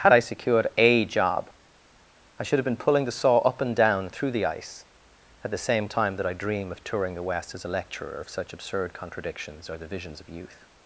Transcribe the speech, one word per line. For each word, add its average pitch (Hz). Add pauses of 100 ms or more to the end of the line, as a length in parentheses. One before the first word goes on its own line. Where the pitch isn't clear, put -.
Had -
I 120
secured 117 (100)
"a 117
job" 92 (880)
I 120
should 139
have 127
been 123
pulling 143
the 120
saw 123
up -
and 120
down 101
through 139
the 110
ice, - (580)
at 107
the 104
same 107
time 101
that 95
I 90
dream 98
of -
touring 92
the 87
west 90
as 92
a 87
lecturer 76
of -
such -
absurd 92
contradictions 80
are 82
the 82
visions 85
of 78
youth. 85 (180)